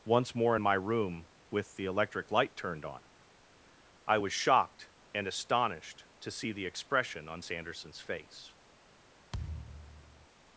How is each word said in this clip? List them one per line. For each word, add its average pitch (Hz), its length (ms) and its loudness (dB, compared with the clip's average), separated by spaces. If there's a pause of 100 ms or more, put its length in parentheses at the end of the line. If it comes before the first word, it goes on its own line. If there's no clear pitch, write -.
Once 120 280 4
more 117 220 4
in 107 80 4
my 101 140 6
room 95 520 0 (240)
with 101 240 -2
the 98 100 -4
electric 95 460 0
light 120 240 2
turned 80 300 -6
on, 67 160 -10 (1040)
I 110 100 4
was 101 160 0
shocked - 580 4 (240)
and 101 120 -2
astonished 107 800 0 (160)
to 107 100 -8
see 113 220 -6
the 98 140 -6
expression 87 640 -2
on 87 140 -10
Sanderson's 82 600 -10
face. - 560 -10 (2000)